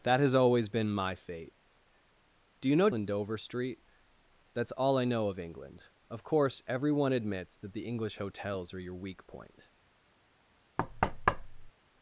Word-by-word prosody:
That 125 +1 +5
has 140 -2 +5
always 125 -3 +6
been 110 +1 0
my 95 -2 0
fate. 85 -2 -12 1.1
Do 130 - 0
you 145 - +6
know 195 +6 +7
In 105 - -1
Dover 105 +2 -2
Street? 125 +3 -5 0.8
That's 120 -1 -2
all 135 +1 +3
I 125 - +3
know 115 -4 +1
of 95 -1 -6
England. 85 -2 -12 0.3
Of 115 -1 -11
course 145 -5 +2
everyone 140 +2 +2
admits 105 -7 -3
that 105 -2 -13
the - - -8
English 110 -3 -4
hotels 95 -2 -6
are 95 - -9
your 90 0 -10
weak 95 0 -11
point. - - -19
110 Hz, 150 wpm, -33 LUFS, 100-130 Hz, 1.1 s, know